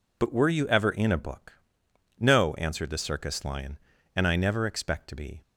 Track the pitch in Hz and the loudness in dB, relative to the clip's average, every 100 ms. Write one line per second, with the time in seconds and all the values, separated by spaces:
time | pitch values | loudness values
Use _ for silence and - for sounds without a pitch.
0 | _ _ 117 117 151 160 139 110 104 - | _ _ -2 2 2 2 2 4 2 2
1 | 110 85 71 65 - _ _ _ _ _ | 0 0 -2 -12 -16 _ _ _ _ _
2 | _ _ 120 135 82 - 80 76 73 78 | _ _ 4 6 4 0 -4 -4 -6 -6
3 | - 73 80 - 73 69 69 71 _ _ | -4 -6 -4 -6 -6 -6 -8 -12 _ _
4 | _ - 92 87 92 110 110 - - 71 | _ 0 2 2 2 0 -4 -4 -6 -6
5 | - 73 71 73 _ | -6 -12 -12 -14 _